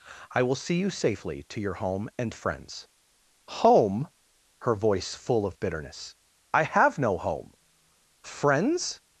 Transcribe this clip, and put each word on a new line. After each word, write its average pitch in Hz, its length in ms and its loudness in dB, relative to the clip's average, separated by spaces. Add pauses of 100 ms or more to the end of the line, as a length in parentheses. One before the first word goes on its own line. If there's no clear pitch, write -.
(300)
I 123 100 0
will 127 140 2
see 175 240 -2
you 196 100 -2
safely 92 540 -4
to - 180 -10
your 98 140 -4
home 98 420 -4
and 113 160 -4
friends." - 540 -8 (640)
"Home?" 143 580 4 (540)
her 120 140 2
voice 101 380 0
full 113 320 0
of 101 140 -6
bitterness 82 560 -8 (380)
"I 151 100 4
have 240 340 4
no 110 200 2
home. 80 360 -4 (720)
Friends? - 760 0 (180)